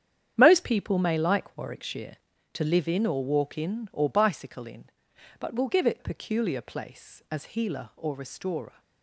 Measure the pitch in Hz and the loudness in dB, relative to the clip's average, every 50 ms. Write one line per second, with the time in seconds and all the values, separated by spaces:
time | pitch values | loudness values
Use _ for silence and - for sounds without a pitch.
0 | _ _ _ _ _ _ _ - 247 302 370 339 - - 240 202 - - 196 185 | _ _ _ _ _ _ _ 8 10 10 10 8 4 -2 -2 -2 0 0 0 2
1 | 180 175 160 160 156 170 196 196 - - _ - 127 127 120 - - - - 131 | 2 2 2 2 2 2 0 0 -2 -8 _ -10 -10 -10 -10 -10 -12 -10 -10 -10
2 | 113 113 - _ _ _ _ _ _ _ _ - 156 151 170 180 147 165 170 196 | -10 -12 -14 _ _ _ _ _ _ _ _ -4 -2 0 0 0 0 0 -2 0
3 | 226 202 143 135 131 131 147 147 143 143 - 156 151 175 214 233 233 196 - - | 0 0 0 -2 -2 0 0 0 0 -2 -4 -6 -4 -4 -4 -6 -8 -10 -2 -2
4 | 151 139 - 202 214 208 160 - - 123 - 127 120 117 117 117 - - _ _ | -2 2 4 2 2 2 0 -4 -14 -14 -14 -14 -14 -12 -14 -16 -20 -20 _ _
5 | _ _ _ - - - - _ - - - 226 269 240 - 381 285 247 - - | _ _ _ -20 -20 -20 -12 _ -8 -6 -2 -2 -2 0 0 2 2 2 0 0
6 | _ - 160 _ - - 214 226 233 190 135 123 - - - 143 113 - 127 - | _ -8 -8 _ -6 -4 -2 -2 0 0 -2 -4 -6 -8 -8 -8 -8 -8 -16 -20
7 | - - - - _ _ 156 147 - - - 226 233 208 147 127 117 107 _ - | -20 -20 -20 -20 _ _ -8 -8 -8 -6 -4 -4 -2 -2 -4 -6 -8 -12 _ -6
8 | - 156 139 131 135 - - - - 190 175 147 117 107 _ _ _ _ _ _ | -6 -6 -4 -4 -10 -12 -12 -8 -6 -4 -4 -4 -8 -10 _ _ _ _ _ _